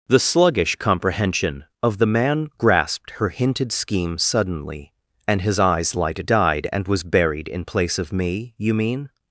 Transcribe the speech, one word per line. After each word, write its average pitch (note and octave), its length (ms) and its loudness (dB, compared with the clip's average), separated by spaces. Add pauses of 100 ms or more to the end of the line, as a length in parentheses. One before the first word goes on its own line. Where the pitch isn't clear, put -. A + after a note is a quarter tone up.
The B2 120 6
sluggish D#3 560 2
comprehension F2+ 880 -2 (160)
of A2 160 0
the A2 80 4
man C#3 520 0
grasped F2+ 540 2
her G#2 180 -2
hinted B2 420 -2
scheme F2 460 -4
suddenly, D#2 760 -4 (340)
and G2+ 140 0
his G2 180 0
eyes F2 360 2
lighted E2+ 320 -2
died E2 500 2
and F#2+ 160 -4
was F#2+ 160 0
buried D#2+ 460 0
in F2 160 -6
place F2+ 340 -2
of E2+ 140 -6
me, F#2 440 -4
you A2 160 0
mean?" A#2+ 360 -2 (220)